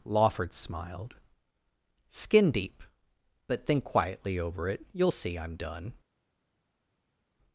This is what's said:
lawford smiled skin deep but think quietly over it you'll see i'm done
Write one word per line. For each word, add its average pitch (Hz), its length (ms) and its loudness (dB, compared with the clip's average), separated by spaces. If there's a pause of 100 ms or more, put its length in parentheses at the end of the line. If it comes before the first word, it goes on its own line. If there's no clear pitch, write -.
lawford 107 480 2
smiled 87 640 -6 (920)
skin 208 420 6
deep 95 320 -4 (640)
but - 180 -4
think 143 180 2
quietly 95 560 -2
over 85 280 -4
it 101 260 -6
you'll 180 180 2
see 87 280 0
i'm 82 180 -8
done 85 380 -10 (1600)